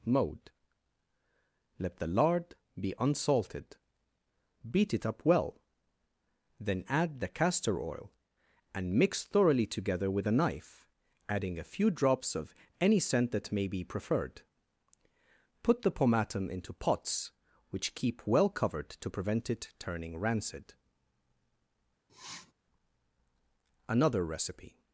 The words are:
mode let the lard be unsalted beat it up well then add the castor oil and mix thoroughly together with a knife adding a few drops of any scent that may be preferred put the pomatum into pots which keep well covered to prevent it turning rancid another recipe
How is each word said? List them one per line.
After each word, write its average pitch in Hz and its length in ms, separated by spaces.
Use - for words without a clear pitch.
mode 113 440
let 92 200
the 85 100
lard 156 480
be 95 200
unsalted 131 760
beat 190 260
it - 100
up 113 200
well 160 360
then 101 300
add 151 300
the 98 80
castor 151 520
oil - 320
and 92 200
mix 165 300
thoroughly 151 440
together 98 420
with 98 160
a 104 60
knife 113 580
adding 95 300
a 80 80
few 208 240
drops 135 420
of - 220
any 202 200
scent 123 300
that 107 220
may 101 160
be 92 160
preferred 95 580
put 233 220
the 196 80
pomatum 113 580
into - 240
pots - 580
which - 240
keep - 320
well 151 240
covered 80 400
to - 80
prevent 104 420
it - 280
turning 82 380
rancid 101 560
another 117 360
recipe - 560